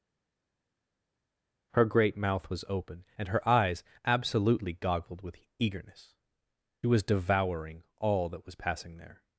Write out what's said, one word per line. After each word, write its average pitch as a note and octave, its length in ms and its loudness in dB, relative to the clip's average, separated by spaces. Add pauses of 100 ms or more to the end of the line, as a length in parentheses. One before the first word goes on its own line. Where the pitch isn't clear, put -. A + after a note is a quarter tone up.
(1700)
Her A#2 120 6
great G#2+ 320 2
mouth G2 320 -2
was F2+ 180 -6
open, F2+ 380 -6 (120)
and G#2 120 -6
her G2+ 180 0
eyes G#2+ 380 2 (200)
absolutely A#2+ 680 2
goggled F2 500 -4
with F2 160 -12 (200)
eagerness. - 560 -6 (720)
Was A#2 160 4
devouring F2+ 800 0 (140)
all G2+ 320 0
that E2+ 180 -12
was F2+ 80 -16
passing E2+ 440 -6
there. E2 260 -20 (160)